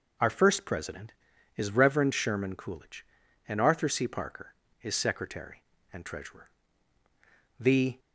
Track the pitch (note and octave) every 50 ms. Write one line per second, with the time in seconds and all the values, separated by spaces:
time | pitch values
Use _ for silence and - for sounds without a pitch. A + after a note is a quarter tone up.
0 | _ _ _ _ A#2+ A2+ - - F3+ G3 G3 - - - G#2+ E2 D#2 - F2+ F2+
1 | G#2+ A2+ _ _ _ _ _ _ _ _ _ - G#2+ G2+ G2+ A#2+ C3+ C#3 C#3 D3
2 | C#3+ C#3 C3 - - A#2+ G#2 G2+ G2 F#2+ F#2 - - - F2+ D2+ - _ - -
3 | - _ _ _ _ _ _ _ _ - G#2+ G#2 A2+ C#3+ D#3+ D#3+ - C#3+ - -
4 | B2+ - - - D2+ - _ - - - _ _ _ _ _ _ - A2 - -
5 | - A2 - - G2 - - E2+ D2+ - - - _ _ _ _ _ _ - F2
6 | E2+ - - D2+ C#2+ - - - - _ _ _ _ _ _ _ _ _ _ _
7 | _ _ _ _ _ _ _ _ _ _ _ _ A2+ B2+ C3+ C3 C3 C3 A#2 -
8 | _ _